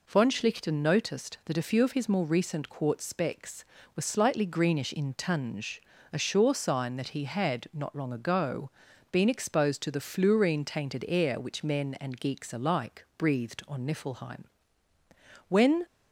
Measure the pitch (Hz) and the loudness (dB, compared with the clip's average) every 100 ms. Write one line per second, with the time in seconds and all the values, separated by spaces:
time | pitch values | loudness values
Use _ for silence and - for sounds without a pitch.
0 | _ 196 240 - 226 - - 151 151 202 | _ 4 6 4 0 0 -4 0 4 4
1 | - 160 - - - 165 - 220 247 269 | 2 -10 -12 -14 -4 -4 2 2 4 2
2 | 220 196 156 170 180 160 139 - 151 151 | 0 0 2 2 2 -4 -8 -2 0 0
3 | - - 160 - - - - - - - | -4 -4 -4 -4 -14 -16 -20 -20 -14 -8
4 | - - 226 254 196 160 170 156 127 - | -4 2 2 2 -2 2 2 2 -2 -4
5 | 139 127 - 170 120 98 110 - _ - | -6 -4 -2 -2 -2 -6 -8 -12 _ -20
6 | - 151 - 196 233 269 - 131 123 127 | -10 -6 0 4 4 2 -2 -2 -2 -6
7 | 127 151 139 175 180 123 - 151 143 143 | -6 -6 -6 -2 0 -2 -6 -8 -8 -6
8 | 131 120 120 185 143 123 135 _ - - | -6 -4 0 0 0 -4 -8 _ -20 -20
9 | _ 180 208 262 - 165 147 139 - 139 | _ 2 2 0 0 2 2 0 -4 -6
10 | - - 190 220 185 151 143 156 139 127 | -6 2 4 6 4 2 -4 -6 -4 -6
11 | - 175 156 117 123 - 151 143 139 135 | -2 0 2 -2 -6 -4 -2 0 -2 -6
12 | 135 127 143 135 - 117 139 175 117 - | -8 -4 -4 -4 -8 -4 0 0 -4 -14
13 | - - 160 135 117 - - 139 127 156 | -20 0 2 2 -2 -10 -10 -6 -4 -4
14 | 139 120 123 123 - _ _ _ _ _ | -6 -8 -12 -14 -18 _ _ _ _ _
15 | _ _ - - _ 190 254 330 349 _ | _ _ -20 -20 _ 6 6 6 0 _
16 | _ | _